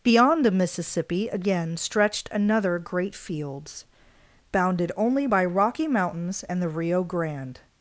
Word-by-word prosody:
Beyond 250 +6 +6
the 230 - +5
Mississippi 180 +1 -1
again 180 -6 -2
stretched 210 +5 +1
another 205 -4 +1
great 180 +3 -4
fields, 150 -4 -9 0.7
bounded 180 -2 +1
only 255 +7 +1
by 195 -8 +3
Rocky 205 - +1
Mountains 180 - -2
and 180 0 -3
the 175 - -1
Rio 165 +3 -1
Grande. 155 -8 -6
180 Hz, 130 wpm, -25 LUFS, 170-210 Hz, 0.7 s, Beyond